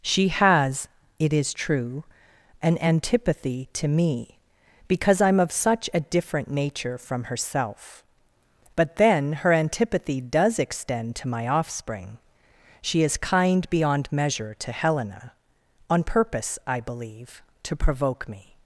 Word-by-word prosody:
She 190 0 +3
has, 160 -8 +4 0.3
it 155 -1 +2
is 145 -2 +1
true, 140 -2 -3 0.6
an 165 +1 +3
antipathy 165 - 0
to 155 - -2
me, 150 -6 0 0.5
because 190 +2 +3
I'm 190 -1 +6
of 175 -2 +2
such 225 0 +1
a 170 - +2
different 165 -2 -2
nature 140 -3 -3
from 125 0 -7
herself; 120 +1 -5 0.7
but 165 -1 +1
then 180 -9 +4
her 170 +3 +3
antipathy 160 - 0
does 160 - +2
extend 120 -3 -4
to - - -8
my 115 -1 -4
offspring: 115 - -3 0.6
she 165 -2 +1
is 150 - +2
kind 185 -1 +2
beyond 145 -5 +1
measure 135 -7 -2
to 120 - -8
Helena, 125 - -3 0.6
on 170 +1 +3
purpose, 225 +5 -1
I 130 -2 -2
believe, 120 0 -13 0.2
to 165 - -5
provoke 140 -4 -2
me. 100 -4 -17
150 Hz, 130 wpm, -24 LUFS, 125-170 Hz, 0.7 s, I'm